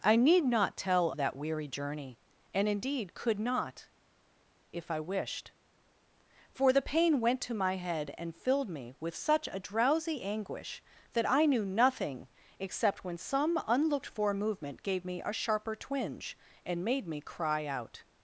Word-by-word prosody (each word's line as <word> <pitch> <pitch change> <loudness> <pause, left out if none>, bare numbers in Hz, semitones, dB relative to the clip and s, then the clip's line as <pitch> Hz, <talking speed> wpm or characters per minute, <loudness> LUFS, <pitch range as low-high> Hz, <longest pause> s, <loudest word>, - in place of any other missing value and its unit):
I 215 +3 +7
need 305 +8 +7
not 230 -6 +3
tell 180 -3 +3
that 140 -3 0
weary 155 +2 -3
journey, 140 -2 -6 0.3
and 200 +2 +3
indeed 210 0 -2
could 220 -3 0
not, 250 +3 -2 0.9
if 170 0 -8
I 155 -1 -1
wished; 190 +5 -4 1.0
for 265 0 +4
the 275 +1 +5
pain 315 -2 +3
went 245 +2 +3
to 240 - -3
my 190 -3 +1
head 165 -6 -3
and 165 -1 -7
filled 265 +6 +1
me 135 -8 -8
with 165 +1 -5
such 310 0 +2
a 195 - -5
drowsy 275 - +1
anguish 205 +1 -5 0.3
that 230 -1 +2
I 295 +4 +5
knew 255 -8 +3
nothing 195 - +2 0.3
except 195 +1 -1
when 175 -1 -4
some 290 - +1
unlooked 285 +4 +2
for 210 -2 0
movement 195 -9 -3
gave 190 -2 -1
me 180 -1 -6
a - - -2
sharper 220 0 0
twinge, 230 - -5 0.3
and 175 0 -2
made 245 -3 0
me 150 -2 -5
cry 155 -1 -2
out. 135 -5 -6
205 Hz, 160 wpm, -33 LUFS, 165-255 Hz, 1.0 s, I